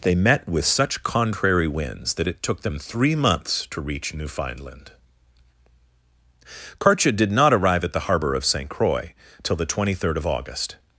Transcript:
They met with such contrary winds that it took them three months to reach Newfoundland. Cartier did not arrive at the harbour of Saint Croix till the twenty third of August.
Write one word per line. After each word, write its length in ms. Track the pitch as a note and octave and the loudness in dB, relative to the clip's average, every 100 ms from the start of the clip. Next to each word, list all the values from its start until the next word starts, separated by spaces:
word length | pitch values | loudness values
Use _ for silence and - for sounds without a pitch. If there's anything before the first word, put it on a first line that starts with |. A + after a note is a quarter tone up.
They 140 | F#2+ | 2
met 340 | F2+ G#2 C#3+ - | 4 4 2 0
with 160 | D#2+ | 0
such 380 | - - C#3 - | 2 2 0 -2
contrary 640 | - A#2 A2+ G2+ F#2+ F2+ E2 | -2 0 0 0 2 4 2
winds 480 | D2+ B1 G1+ - | -2 -6 -6 -6
that 120 | - F#2+ | -2 -4
it 140 | - | -2
took 200 | - G2 | -4 -4
them 180 | G#2 C#2+ | -4 -6
three 360 | - A#2 C#3 | -6 0 0
months 520 | D#3 C3 E2 - - - | 2 2 2 0 -4 -4
to 140 | - | -8
reach 340 | C#2+ C#2 - | -6 -6 -6
Newfoundland. 760 | D2+ D2 - C2 B1 C2+ C2 - _ _ _ _ _ _ _ _ _ _ _ _ _ _ _ - - - - | -6 -6 -4 -6 -8 -14 -16 -20 _ _ _ _ _ _ _ _ _ _ _ _ _ _ _ -20 -18 -18 2
Cartier 320 | G3+ G3 D3 | 4 4 2
did 200 | G#2 G#2 | 2 2
not 220 | G#2+ D3 | 4 4
arrive 300 | A2+ F#2 F2+ | 6 4 2
at 100 | F2 | 0
the 140 | D#2+ - | -4 0
harbour 280 | F2 D2+ | 0 0
of 120 | C2+ - | 0 0
Saint 240 | D#2 C#2+ | -2 -4
Croix 420 | - G#2 C2 - _ - - | -2 0 0 -4 _ -20 -10
till 140 | - E2 | -4 -2
the 80 | D#2+ | -2
twenty 280 | - G2+ | 0 -2
third 220 | F#2 F2+ D#2 | 0 -2 -2
of 100 | D#2+ | -2
August. 520 | B1 - - - - _ | -4 -4 -8 -8 -10 _